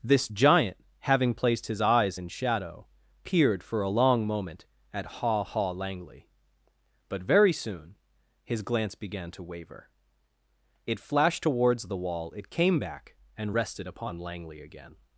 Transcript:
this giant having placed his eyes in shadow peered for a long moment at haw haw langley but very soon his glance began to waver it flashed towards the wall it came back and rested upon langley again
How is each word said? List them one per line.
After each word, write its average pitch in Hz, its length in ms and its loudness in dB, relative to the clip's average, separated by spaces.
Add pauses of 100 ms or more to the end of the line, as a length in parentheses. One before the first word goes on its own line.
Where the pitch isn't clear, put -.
this 127 260 4
giant 120 500 4 (220)
having 127 340 2
placed 120 340 0
his 107 140 -4
eyes 107 400 2
in 90 100 -8
shadow 98 580 -4 (380)
peered 127 380 2
for 110 180 -4
a 98 80 0
long 117 380 4
moment 101 400 -4 (260)
at 98 140 -6
haw 110 360 0
haw 98 280 -2
langley 90 580 -8 (800)
but 92 140 -4
very 180 300 4
soon 90 420 -8 (500)
his 117 160 -2
glance 110 340 -2
began 92 360 -8
to 92 120 -14
waver 85 460 -12 (960)
it 110 160 -2
flashed 151 420 2
towards 123 420 2
the 95 120 -6
wall 85 360 -4
it - 180 -12
came 175 280 2
back 87 380 -10 (220)
and 107 180 -2
rested 110 320 -2
upon 90 320 -10
langley 85 440 -10
again 73 340 -20 (220)